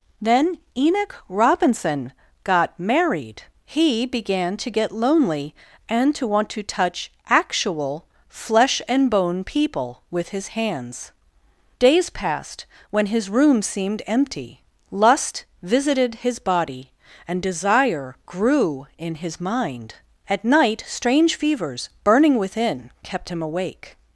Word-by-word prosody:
Then 255 +11 +3 0.2
Enoch 355 +10 0
Robinson 215 - +2 0.3
got 180 -3 +2
married. 185 - 0 0.2
He 270 -6 +1
began 200 -6 -2
to 245 +3 -6
get 220 -2 -1
lonely 220 - +1 0.3
and 250 +7 +2
to 270 - -3
want 210 -1 0
to 215 - -7
touch 180 -3 -3 0.2
actual 150 -5 +1 0.2
flesh 235 +3 +2
and 260 +1 +2
bone 185 -2 +1
people 160 - -3
with 175 0 -4
his 195 -1 -7
hands. 135 - -5 0.7
Days 325 +8 +5
passed - - -6 0.2
when 210 0 +1
his 215 -1 -2
room 260 +2 +5
seemed 200 +1 -3
empty. 205 - -2 0.3
Lust 225 +8 +3 0.2
visited 255 +4 +1
his 240 0 -3
body 150 -9 -2 0.4
and 180 +2 -4
desire 190 - +1
grew 180 - 0
in 165 0 -7
his 165 0 -8
mind. 175 - -4 0.3
At 200 +1 -2
night 235 -3 +4
strange 300 +7 +3
fevers, 205 - -3
burning 265 +6 +6
within, 195 - -3
kept 185 -3 -8
him 170 -2 -5
awake. 170 +1 -7
210 Hz, 120 wpm, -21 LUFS, 175-255 Hz, 0.7 s, burning